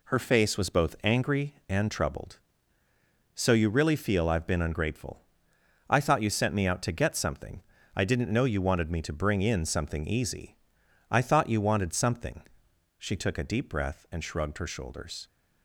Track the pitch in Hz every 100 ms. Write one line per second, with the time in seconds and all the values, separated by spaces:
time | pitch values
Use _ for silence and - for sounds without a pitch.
0 | - 127 - 120 104 - 92 90 80 -
1 | 107 123 131 139 143 _ - 98 107 -
2 | 73 - - - _ _ _ _ _ _
3 | _ _ _ - - 117 110 117 160 147
4 | - 92 82 82 82 90 82 80 78 76
5 | - - _ _ _ _ _ _ - 139
6 | 147 139 107 - 117 101 92 90 - 85
7 | 160 - 85 69 52 - _ _ _ -
8 | 98 123 101 110 131 101 92 90 80 85
9 | 80 76 98 101 104 101 78 - 78 76
10 | 80 110 123 - - _ _ _ _ _
11 | _ 113 - 151 - 110 101 107 90 -
12 | 123 120 - - - - _ _ _ _
13 | - 98 101 87 73 110 - 78 69 -
14 | _ 85 - 85 78 73 82 - 64 69
15 | - - - _ _ _